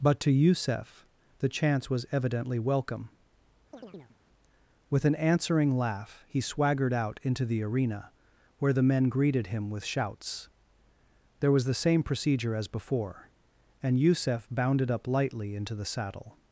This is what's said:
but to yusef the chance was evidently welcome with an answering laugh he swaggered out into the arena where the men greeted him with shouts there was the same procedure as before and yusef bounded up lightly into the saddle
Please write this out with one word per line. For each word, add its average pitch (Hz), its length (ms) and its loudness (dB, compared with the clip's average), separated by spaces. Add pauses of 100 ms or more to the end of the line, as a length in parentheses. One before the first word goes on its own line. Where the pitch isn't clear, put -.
but 143 180 2
to 147 100 2
yusef 135 720 2 (360)
the 135 80 0
chance 143 400 0
was 123 220 -2
evidently 123 480 -2
welcome 117 500 -4 (1800)
with 139 160 0
an 151 100 4
answering 156 600 2
laugh 113 500 -6
he 135 140 -2
swaggered 139 520 0
out 113 300 -4
into 127 220 0
the 113 180 -2
arena 107 480 -2 (480)
where 139 140 2
the 131 100 4
men 131 220 6
greeted 131 420 2
him 104 220 -4
with 104 160 -8
shouts - 640 -6 (920)
there 143 120 2
was 139 120 4
the 131 100 0
same 165 300 2
procedure 120 520 0
as 107 120 -4
before 110 600 -6 (520)
and 127 180 2
yusef 135 520 2
bounded 131 400 0
up 117 160 -4
lightly 123 480 -2
into 104 200 -6
the 104 100 -6
saddle 98 520 -8 (140)